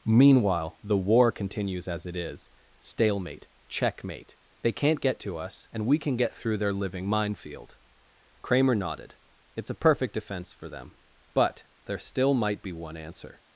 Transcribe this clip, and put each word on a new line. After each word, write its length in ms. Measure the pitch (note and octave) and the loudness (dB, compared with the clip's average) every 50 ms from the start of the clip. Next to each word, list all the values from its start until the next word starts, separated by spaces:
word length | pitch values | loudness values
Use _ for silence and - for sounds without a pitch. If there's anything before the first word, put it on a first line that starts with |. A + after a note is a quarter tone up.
| _ | _
"Meanwhile 720 | A2 A2 A#2 C3+ C#3+ C3+ B2+ G#2 G2 F2+ E2 D#2+ D#2+ - _ - | 6 6 8 8 8 8 6 4 2 0 0 -2 -6 -10 _ -2
the 140 | G2+ G#2 | 0 0
war 340 | G2 F#2 F#2+ A2 B2 B2 A#2 | 2 4 4 6 6 6 4
continues 560 | - - G2 F#2+ - A2 G2+ G2 F#2 F2+ E2+ | 2 -2 -6 -6 -4 -4 -4 -4 -4 -4 -6
as 180 | F#2 E2+ E2 E2+ | -6 -8 -6 -8
it 100 | F2+ E2+ | -8 -8
is. 340 | F2 E2+ D#2 D2 C#2+ - - _ _ _ _ _ _ | -6 -6 -8 -10 -12 -16 -20 _ _ _ _ _ _
Stalemate. 680 | - - - - A2+ G#2+ G2+ G2+ F#2 D2+ D2 - - _ _ _ _ | -12 -10 -2 0 2 2 2 -2 -4 -6 -10 -12 -16 _ _ _ _
Checkmate. 680 | _ - - B2+ A2+ - - - F#2 D#2+ A#1 - - - _ _ _ _ _ | _ -6 -2 -2 -2 -2 -4 -10 -8 -8 -10 -14 -18 -20 _ _ _ _ _
They 100 | - A#2 | -2 -2
can't 300 | A2 - C#3 D3 D#3 D3 | -2 2 0 0 0 2
get 180 | - C3 - - | 0 -2 -2 -2
to 160 | - G2+ F2 | -6 -8 -6
us, 300 | D#2+ D#2+ F#2+ - - - _ | -6 -8 -8 -10 -14 -18 _
and 140 | - A2 G#2+ | -6 -2 2
we 120 | A#2 C#3+ | 2 2
can 200 | D#3 - D3+ C3 | 2 2 -2 0
get 160 | A2+ B2 A2+ - | 0 0 -2 -2
through 240 | - - A#2 A2 | -4 -2 -2 0
their 160 | G2+ G#2 G2+ G2 | 0 0 -2 0
living 340 | G2 G2 F#2 F#2 F2+ F#2 | -2 -4 -4 -4 -4 -2
minefield." 680 | G2+ G#2+ G#2+ G#2+ G#2 G#2 - - D#2 C#2+ C2+ A#1+ - - _ _ _ _ _ _ _ _ _ _ _ _ _ | -2 0 0 0 -2 -4 -6 -8 -14 -14 -14 -14 -18 -20 _ _ _ _ _ _ _ _ _ _ _ _ _
Kramer 340 | - - C3 B2+ C3+ C3+ B2 | -2 0 2 4 4 4 2
nodded. 400 | G#2 F#2+ E2 D#2 - A1 - - _ _ _ _ _ _ _ _ | 2 0 -4 -6 -8 -12 -18 -20 _ _ _ _ _ _ _ _
"It's 140 | A#2 G#2+ - | -10 -8 -8
a 60 | A#2 | -8
perfect 380 | _ - D#3+ D3 - C3 A#2 - | _ 4 4 4 4 -2 -4 -4
defense, 400 | A2 - - G2 F2+ F2+ - - | -8 -6 -6 -10 -8 -8 -12 -14
for 160 | _ - D#2 | _ -14 -12
them. 280 | D2 C2+ B1+ D#2+ - _ _ _ _ _ _ _ _ | -12 -12 -14 -14 -18 _ _ _ _ _ _ _ _
But 320 | C3+ A#2+ - - - - _ _ _ _ | 2 2 2 0 -6 -20 _ _ _ _
there 140 | - G2+ F#2+ | -8 -8 -6
still 340 | - - - C3 C3 C#3 C#3 | -8 -6 -2 0 2 2 2
might 280 | B2 G#2+ G#2 G#2 F#2 | 2 2 0 -2 -2
be 120 | - F#2+ E2+ | -6 -10 -8
one 240 | E2 E2 D#2 D#2+ | -8 -10 -10 -10
answer." 440 | E2 D#2 D#2+ - - - D2+ - - _ _ _ | -10 -12 -12 -12 -14 -16 -16 -18 -20 _ _ _